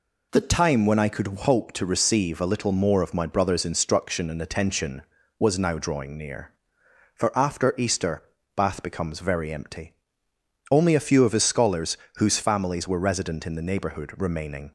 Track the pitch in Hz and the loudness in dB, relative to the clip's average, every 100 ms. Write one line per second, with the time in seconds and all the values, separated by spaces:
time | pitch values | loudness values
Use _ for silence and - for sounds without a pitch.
0 | _ _ _ - - - 170 127 104 107 | _ _ _ 0 2 2 4 6 4 4
1 | 107 - 101 98 - 120 - - 90 92 | 2 0 -6 -2 2 2 0 -6 -2 0
2 | - 113 90 80 90 104 104 95 101 98 | 2 2 0 -2 -2 0 0 2 4 4
3 | 85 87 82 101 92 87 85 82 - 104 | 2 -2 -2 0 2 0 -2 -4 0 0
4 | - - 82 82 82 107 98 - 76 67 | 0 -6 -6 -6 -4 -2 -2 -2 -6 -8
5 | - _ _ _ 110 92 92 80 85 71 | -16 _ _ _ 0 2 -2 -2 -4 -6
6 | 69 76 76 65 - _ _ _ _ _ | -8 -12 -10 -12 -14 _ _ _ _ _
7 | _ _ 113 127 143 - 131 - 120 - | _ _ 0 2 0 2 0 0 -2 -2
8 | 90 76 _ _ _ - 98 - 90 - | -2 -4 _ _ _ -2 -2 -2 -10 -6
9 | 82 80 92 87 78 78 - - 80 _ | -6 -4 -2 -2 -2 -8 -10 -14 -14 _
10 | _ _ _ _ _ _ _ 139 170 156 | _ _ _ _ _ _ _ 4 4 2
11 | - 135 120 107 - - 113 87 82 - | 4 6 6 4 2 2 2 2 -4 -8
12 | - - 107 - - 104 92 87 90 90 | -12 0 0 2 0 0 0 -4 -2 0
13 | 98 92 87 80 82 80 85 98 80 80 | 0 -2 -4 -6 -6 -6 -4 -4 -4 -8
14 | 73 - 92 82 76 71 71 | -12 -4 -4 -4 -6 -10 -12